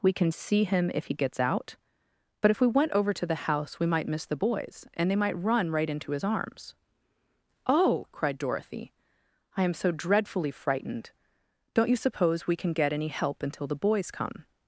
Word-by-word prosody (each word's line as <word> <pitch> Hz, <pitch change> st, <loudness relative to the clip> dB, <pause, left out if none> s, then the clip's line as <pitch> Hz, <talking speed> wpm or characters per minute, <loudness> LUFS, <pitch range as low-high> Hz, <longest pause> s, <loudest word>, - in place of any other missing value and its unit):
We 190 Hz, -2 st, +5 dB
can 175 Hz, -3 st, +2 dB
see 210 Hz, +5 st, +1 dB
him 180 Hz, -3 st, +2 dB
if -, -, -3 dB
he -, -, -3 dB
gets -, -, -2 dB
out, -, -, 0 dB, 0.7 s
but 210 Hz, 0 st, +7 dB
if 235 Hz, -, -3 dB
we 250 Hz, -, +7 dB
went 285 Hz, +6 st, +3 dB
over 205 Hz, 0 st, +3 dB
to 175 Hz, -, -3 dB
the 165 Hz, -2 st, -2 dB
house 150 Hz, 0 st, -2 dB
we 170 Hz, -, +2 dB
might 165 Hz, -2 st, +1 dB
miss 155 Hz, +1 st, -3 dB
the 150 Hz, -, -3 dB
boys, 215 Hz, -, -3 dB
and 170 Hz, +3 st, +1 dB
they -, -, +2 dB
might 205 Hz, -3 st, +1 dB
run 205 Hz, -3 st, +1 dB
right 155 Hz, 0 st, +1 dB
into 150 Hz, -1 st, -4 dB
his 140 Hz, -, -3 dB
arms." 220 Hz, +2 st, -3 dB, 0.9 s
"Oh," 315 Hz, +8 st, +4 dB
cried -, -, -1 dB
Dorothy. -, -, -5 dB, 0.6 s
"I 190 Hz, -, +3 dB
am 175 Hz, -1 st, +2 dB
so 180 Hz, +2 st, +1 dB
dreadfully 185 Hz, -2 st, +1 dB
frightened. 145 Hz, -, -4 dB, 0.6 s
Don't 230 Hz, 0 st, +4 dB
you 250 Hz, -, +5 dB
suppose 175 Hz, -9 st, +1 dB
we 175 Hz, -, +3 dB
can 170 Hz, 0 st, -2 dB
get 150 Hz, -2 st, +2 dB
any 155 Hz, +1 st, -2 dB
help 140 Hz, -1 st, -3 dB
until 145 Hz, 0 st, -4 dB
the 145 Hz, 0 st, -5 dB
boys 205 Hz, -3 st, +1 dB
come?" -, -, -6 dB
175 Hz, 200 wpm, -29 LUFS, 155-210 Hz, 0.9 s, but